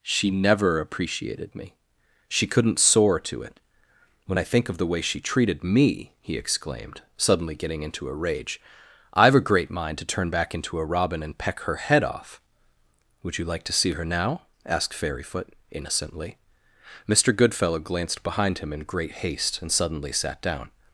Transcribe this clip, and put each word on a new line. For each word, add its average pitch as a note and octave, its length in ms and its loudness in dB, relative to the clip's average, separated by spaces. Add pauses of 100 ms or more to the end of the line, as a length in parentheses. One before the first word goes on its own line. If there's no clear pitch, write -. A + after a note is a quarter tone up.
She - 300 0
never F#2+ 480 4
appreciated - 760 -6
me. - 200 -14 (520)
She - 200 0
couldn't A2+ 320 2
soar G#2 400 6
to A#1+ 240 -8
it. - 160 -16 (680)
When F#2 140 0
I F2+ 60 0
think - 260 2
of F2+ 80 -6
the F2+ 80 2
way E2+ 160 0
she - 180 -4
treated G2+ 440 0
me," A2 480 2 (100)
he - 160 -6
exclaimed, - 640 -6 (160)
suddenly E2+ 360 2
getting D#2 280 -6
into D2+ 260 -8
a C2+ 60 -6
rage, D#2 480 -6 (500)
"I've B2 220 8
a C3+ 60 10
great F#2+ 300 2
mind D#2+ 280 -4
to - 80 -10
turn F2+ 240 -2
back E2 240 -2
into E2 240 -6
a D#2+ 80 -4
robin F2 360 0
and D#2 160 -10
peck - 220 -4
her D#2 160 -4
head D3 280 2
off!" - 360 -10 (840)
"Would E2+ 140 -6
you F2 60 -4
like E2+ 200 -6
to - 80 -8
see - 200 2
her E2 140 -6
now?" F2 380 -2 (200)
asked - 300 -2
Fairyfoot, D#2+ 600 -6 (180)
innocently. D#2 680 -8 (680)
Mister G#2+ 240 4
Goodfellow G2+ 480 4
glanced F2 440 -4
behind G2 360 0
him D2 120 -8
in D2+ 120 -8
great E2 280 -6
haste, - 500 -4
and E2 100 -6
suddenly D#2 400 -2
sat - 300 -6
down. D#2 280 -4 (240)